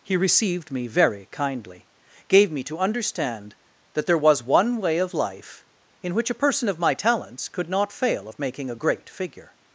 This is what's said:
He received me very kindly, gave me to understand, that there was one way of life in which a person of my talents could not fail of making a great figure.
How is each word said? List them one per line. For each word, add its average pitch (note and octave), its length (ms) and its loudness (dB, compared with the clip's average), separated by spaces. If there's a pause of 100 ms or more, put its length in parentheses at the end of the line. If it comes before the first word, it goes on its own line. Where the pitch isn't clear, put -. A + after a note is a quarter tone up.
He F#3+ 140 0
received F3+ 540 0
me B2+ 160 -4
very A2 440 2
kindly, A#2+ 560 -6 (400)
gave G3 240 6
me C#3 120 -4
to D3+ 140 -6
understand, E3 760 -4 (380)
that D3 120 -2
there E3+ 120 4
was D3 260 4
one F#3+ 340 2
way F3 200 0
of F3+ 160 -2
life G2+ 520 -6 (360)
in F3+ 140 -4
which A3+ 140 0
a A#3 60 0
person C4+ 320 0
of E3+ 120 -4
my E3 140 2
talents C3+ 580 -2
could E3+ 200 -6
not G3 220 0
fail A#2+ 360 -2
of A2 100 -14
making C3+ 320 -6
a A#2 60 -6
great A#2+ 360 -2
figure. - 460 -10 (180)